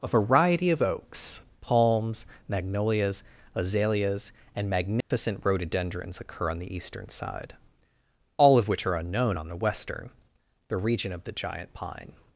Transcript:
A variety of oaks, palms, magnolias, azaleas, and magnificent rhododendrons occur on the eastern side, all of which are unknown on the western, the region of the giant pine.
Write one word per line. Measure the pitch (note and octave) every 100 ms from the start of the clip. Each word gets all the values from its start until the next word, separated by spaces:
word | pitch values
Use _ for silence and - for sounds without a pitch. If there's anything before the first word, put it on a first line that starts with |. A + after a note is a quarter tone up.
A | B2
variety | A2+ G#2+ C3+ F3 F3 F3+
of | D#3
oaks, | B2+ E2+ - - - - - _
palms, | - A#2+ A#2 A2+ A2+ A2 - - -
magnolias, | G2 F#2 G2+ G#2+ G#2+ G2 G2 - - -
azaleas, | A2+ F#2 G#2 G#2+ G#2 G2+ G2+ - - -
and | - G2+
magnificent | F#2 F#2+ A2 - B2 - G2
rhododendrons | G2+ F#2+ E2 F#2 F2+ F2+ F2+ F2+
occur | - - E2
on | E2+
the | F2+
eastern | F2+ - - -
side, | - - G1+ - - - _ _ _ _ _ _
all | - C#3+ C3
of | G#2
which | F#2+ F#2+
are |
unknown | F2 E2+ G2+ B2 F2
on | D#2+
the | F2
western, | G#2+ - - - - - _ _ _ _ _
the | G2
region | G#2+ A#2+ G#2
of | F2
the | -
giant | - F2 E2+ F2
pine. | - F2+ - - - _